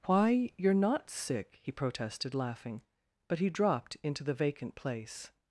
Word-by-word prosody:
"Why, 225 +6 +6
you're 195 +1 +5
not 200 +10 +3
sick!" - - -4
he 135 - -6
protested, 130 -2 -4
laughing, 120 -4 -4 0.5
but 170 - 0
he 195 +2 +2
dropped 175 - +1
into 150 -1 -3
the 145 0 0
vacant 145 -3 -2
place. 115 -4 -7
145 Hz, 155 wpm, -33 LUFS, 125-195 Hz, 0.5 s, Why